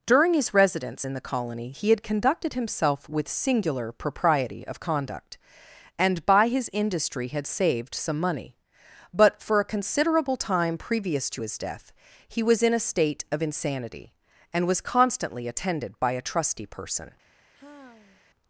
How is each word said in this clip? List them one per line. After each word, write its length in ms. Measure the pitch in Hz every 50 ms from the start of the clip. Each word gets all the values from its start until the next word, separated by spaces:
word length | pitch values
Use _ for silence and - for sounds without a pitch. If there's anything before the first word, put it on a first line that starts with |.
| _
During 280 | - 240 277 320 359 349
his 200 | 311 247 - -
residence 520 | 196 196 185 - 160 123 123 120 - -
in 100 | 135 135
the 80 | 131
colony, 500 | - - - 123 123 120 117 117 120 123
he 180 | 139 - - 208
had 140 | 220 202 -
conducted 500 | - 214 214 196 254 330 - - 302 -
himself 560 | 247 233 220 - - 175 147 143 - - -
with 180 | 151 151 151
singular 640 | - - - - 269 254 226 180 165 135 127 117 113
propriety 720 | 117 _ - 147 - - - 170 156 139 131 110 98 101 101
of 140 | - - -
conduct; 580 | - 175 160 143 139 113 98 73 _ _ - _ _ _ - - - - - - - - _
and, 280 | - 180 190 185 165 -
by 220 | - 196 202 220
his 220 | 240 233 269 233 -
industry, 560 | - 208 208 214 190 160 - - - 135 123
had 180 | 123 139 151 139
saved 480 | - - - 196 170 131 117 117 - -
some 240 | - - - 151
money; 380 | 151 170 180 165 123 - 131 _ _ _ _ _ _ _ - - - - _
but, 300 | - 180 214 202 - _
for 180 | - - 214 208
a 100 | 202 -
considerable 680 | - 202 196 - - 285 302 330 320 320 277 - 262
time 400 | - - - 196 175 170 165 165
previous 520 | 165 - - 226 226 196 190 151 135 - -
to 100 | - -
his 180 | 113 107 -
death, 360 | - 98 90 78 - - - - _ _ - - - _ _
he 140 | - 233
was 180 | 226 226 233 202
in 140 | 226 233 233
a 120 | 233 -
state 380 | - - 180 160 151 151 - - _
of 100 | 151 151
insanity, 760 | 160 151 147 - - 147 139 131 120 113 - 73 - - _ _ _ _ _ _ _ _
and 140 | - 175 180
was 160 | 175 185 -
constantly 680 | - - - 247 254 254 - - - - 85 123 120
attended 500 | 120 117 - - 190 175 151 123 98 - _
by 100 | 135 123
a 120 | 127 123
trusty 440 | - - - 165 156 - - - 107
person. 460 | - - - 92 - - - 78 - _ _ _ _ _ _ _ _ _ _ 277 285 294 285 269 254 233 220 208 196 190 190 _ _ _ _ _